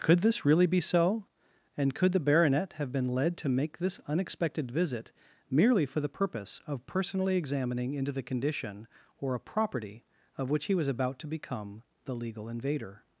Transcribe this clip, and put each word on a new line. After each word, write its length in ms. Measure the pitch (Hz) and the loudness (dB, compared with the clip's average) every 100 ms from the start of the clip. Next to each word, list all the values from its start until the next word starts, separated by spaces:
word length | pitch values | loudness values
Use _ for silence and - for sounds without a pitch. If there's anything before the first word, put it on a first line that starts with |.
Could 200 | - 170 | 6 4
this 220 | 208 - | 4 2
really 220 | 143 160 | 4 4
be 160 | 180 180 | 4 2
so, 440 | - 175 170 220 - _ _ _ _ - | 2 2 2 0 -6 _ _ _ _ -2
and 160 | 139 | 0
could 180 | - 185 | 2 2
the 80 | 180 | 4
baronet 540 | 143 156 160 135 190 - | 4 6 6 4 0 -6
have 120 | 135 | -4
been 220 | 131 127 | 0 0
led 240 | 127 147 175 | 2 0 0
to 100 | 151 | 0
make 300 | 127 156 - | 0 0 -2
this 220 | 185 - - | -4 -4 -4
unexpected 640 | 156 185 - 160 - 127 | -2 -2 -4 -2 -2 -2
visit 400 | 131 175 120 - _ _ _ _ | -2 -2 -4 -8 _ _ _ _
merely 360 | 135 220 233 | 4 4 4
for 140 | 139 156 | 2 -2
the 100 | 143 | -4
purpose 500 | - 196 110 101 - | -2 -4 -4 -8 -10
of 220 | - 135 - | -8 -8 -4
personally 480 | 185 185 190 190 | -4 -2 -2 0
examining 580 | 185 143 139 123 123 123 | 0 0 -2 0 -2 -2
into 180 | 143 135 | -2 -2
the 120 | 135 | -2
condition 640 | 123 127 139 147 113 101 95 - _ _ | -4 -2 -2 -2 -8 -10 -16 -20 _ _
or 160 | 135 | -2
a 40 | 123 | -2
property 640 | - - 214 123 104 107 _ _ _ - | -2 -2 -2 -2 -6 -12 _ _ _ -6
of 100 | 131 | -2
which 160 | 147 | -2
he 80 | - | 0
was 140 | 190 139 | 0 2
about 320 | 120 131 131 | 0 -2 -2
to 80 | 147 | -8
become 560 | 156 - 117 101 104 _ _ | -8 -6 -6 -6 -12 _ _
the 100 | - | -8
legal 340 | 123 117 110 113 | -6 -6 -6 -8
invader? 540 | 117 135 151 101 101 _ _ | -4 -2 -4 -6 -14 _ _